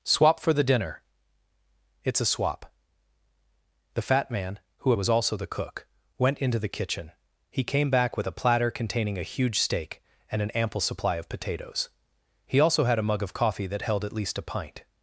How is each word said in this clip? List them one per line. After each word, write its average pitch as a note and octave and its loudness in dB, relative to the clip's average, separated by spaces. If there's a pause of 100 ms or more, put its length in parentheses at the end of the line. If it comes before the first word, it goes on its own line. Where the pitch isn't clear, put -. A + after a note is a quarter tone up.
"Swap - 4
for - 2
the C#3+ 4
dinner." A2+ 0 (1000)
"It's C3 0
a B2 0
swap." - -2 (1200)
The A#2 0
fat C3+ 2
man, G2 -4 (200)
who C3 2
was G#2 2
also A2+ 2
the F#2+ -6
cook, - -8 (280)
went C3+ 2
into A#2+ 0
the G2+ -2
kitchen. F2+ -6 (400)
He C3 -2
came C#3+ 0
back B2 2
with G2 -2
a F#2 -8
platter A#2+ 2
containing G#2+ -2
a - -6
huge B2+ 0
steak - -2 (300)
and G#2+ -2
an G#2 -2
ample A2+ -2
supply F#2 -2
of E2+ -8
potatoes. - -6 (580)
He C3 4
also D#3 4
had A#2 2
a G#2+ 0
mug G#2 0
of G2 -4
coffee G#2 0
that G2+ -4
held G#2 0
at G#2 -6
least G#2+ -4
a - -6
pint. - -8 (180)